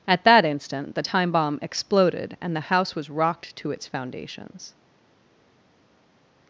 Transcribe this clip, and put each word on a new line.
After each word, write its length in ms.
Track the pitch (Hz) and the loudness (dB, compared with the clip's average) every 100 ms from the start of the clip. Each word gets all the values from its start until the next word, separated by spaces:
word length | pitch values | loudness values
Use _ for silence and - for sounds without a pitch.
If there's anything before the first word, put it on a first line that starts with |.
| - | 2
At 180 | 180 | 4
that 200 | - 226 | 8 8
instant 500 | 165 143 - 139 143 | 6 -2 -6 -8 -6
the 80 | - | -6
time 320 | 147 185 180 | -2 0 2
bomb 260 | 165 151 147 | 2 0 -4
exploded 760 | 165 - - 196 180 - - - | -6 -8 0 4 4 2 -10 -8
and 140 | 180 | -4
the 160 | 160 - | -4 0
house 240 | 185 190 | 0 0
was 140 | - 147 | -6 -8
rocked 480 | 151 160 170 - | -2 -2 -2 -12
to 160 | - 151 | -10 -8
its 160 | - - | -8 -8
foundations. 840 | 135 127 - 76 - - 185 - _ _ _ _ _ _ _ _ _ _ _ _ _ _ _ _ _ | -8 -8 -10 -12 -14 -16 -18 -20 _ _ _ _ _ _ _ _ _ _ _ _ _ _ _ _ _